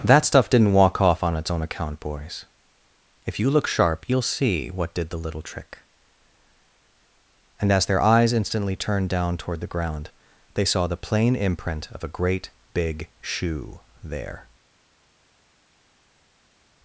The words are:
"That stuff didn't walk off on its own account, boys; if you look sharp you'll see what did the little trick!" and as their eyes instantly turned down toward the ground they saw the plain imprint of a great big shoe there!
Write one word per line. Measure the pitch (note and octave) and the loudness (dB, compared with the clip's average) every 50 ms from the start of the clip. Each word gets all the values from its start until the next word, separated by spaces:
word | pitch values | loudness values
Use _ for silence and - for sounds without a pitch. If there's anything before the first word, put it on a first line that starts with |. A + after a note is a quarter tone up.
| - | 6
"That | G#2 C3 D3+ D3+ | 6 4 6 4
stuff | - - C#3 A#2+ - | 6 4 4 4 6
didn't | - A#2+ A2 G2+ G2 | 4 6 6 6 6
walk | G2 F#2+ F#2 - - | 6 6 6 4 4
off | G2+ F2+ E2+ - - | 4 4 4 2 0
on | E2+ E2 | -2 -2
its | D#2+ D#2+ - | -2 -4 -4
own | F2 E2 | -2 -2
account, | D#2+ D#2 - - E2 D2+ D2+ - | -4 -4 -6 -6 -6 -6 -6 -8
boys; | - D2+ D2 D2 D2 E2 - - - _ _ _ _ _ _ _ _ _ _ _ _ _ _ _ _ | -8 -8 -8 -8 -10 -12 -14 -14 -16 _ _ _ _ _ _ _ _ _ _ _ _ _ _ _ _
if | - - | -8 -4
you | - G#2+ C3+ | -2 0 2
look | C#3+ D3+ - | 2 2 0
sharp | - - - G2+ E2+ D#2+ - - | 0 0 2 2 2 2 -2 -2
you'll | - B2+ C3 | -2 -2 0
see | A#2 - - - C#3 A#2+ F#2 D#2 B1+ A1+ | 0 -2 -2 0 0 0 0 0 -2 -4
what | E2 F#2 F2 E2 _ | -4 -4 -4 -2 _
did | F2 E2 D#2+ | -4 -4 -4
the | - | -6
little | E2 E2 D#2+ D2+ D#2 | -6 -6 -6 -8 -8
trick!" | - - - - - _ - - _ _ _ _ _ _ _ _ _ _ _ _ _ _ _ _ _ _ _ _ _ _ _ _ _ _ _ _ _ _ _ _ _ _ _ _ | -10 -10 -12 -14 -14 _ -20 -20 _ _ _ _ _ _ _ _ _ _ _ _ _ _ _ _ _ _ _ _ _ _ _ _ _ _ _ _ _ _ _ _ _ _ _ _
and | - G2+ | 2 2
as | G2+ F#2+ - | 2 2 2
their | - G2 D#2+ | 2 0 2
eyes | D2+ G#2+ A2+ A#2 A#2+ A#2 | 4 4 6 6 4 4
instantly | A#2+ A2+ G2+ - - A2 G2+ G2 F#2+ | 2 0 -2 -2 -2 -2 -2 -2 -4
turned | - - - G#2 G2 F#2+ F2+ | -4 -2 -2 0 0 0 0
down | F#2 F2+ F2+ F2 F2 | 0 0 0 0 -2
toward | E2+ - - E2+ D#2+ | -4 -4 -6 -6 -6
the | F2 E2+ - | -6 -6 -4
ground | E2+ E2+ E2 D#2 D2+ D2+ - _ _ _ _ _ _ _ _ _ | -4 -4 -2 -4 -6 -8 -12 _ _ _ _ _ _ _ _ _
they | - G2+ | -2 -2
saw | - - G2 F2 | 0 0 0 0
the | E2+ E2+ - - | 0 -2 -6 -4
plain | - A2 G#2+ A2+ A#2+ B2+ | -2 0 2 4 2 2
imprint | - G2+ F#2+ F2 - - F2 D#2+ D#2 - - - | 2 0 -2 -2 -2 -4 -6 -6 -6 -8 -10 -10
of | - - | -10 -10
a | D#2 - | -8 -4
great | - F2+ F2+ F#2+ F#2 - - _ _ _ _ _ | -2 0 0 0 -2 -4 -12 _ _ _ _ _
big | F2 E2 E2 D#2 D#2 D#2+ _ _ _ | -2 -2 -2 -4 -6 -10 _ _ _
shoe | - - - - F#2+ E2+ D#2+ D2 A1+ - - - _ _ _ - - | -12 -10 -6 -4 -4 -4 -4 -4 -8 -10 -16 -18 _ _ _ -16 -12
there! | D#2+ - C#2+ A1+ G1+ - - - _ _ _ _ _ _ _ _ _ _ _ _ _ _ _ _ _ _ _ _ _ _ _ _ _ _ _ _ _ _ _ _ _ _ _ _ _ _ _ _ _ _ _ _ _ _ _ | -10 -8 -8 -8 -10 -12 -16 -18 _ _ _ _ _ _ _ _ _ _ _ _ _ _ _ _ _ _ _ _ _ _ _ _ _ _ _ _ _ _ _ _ _ _ _ _ _ _ _ _ _ _ _ _ _ _ _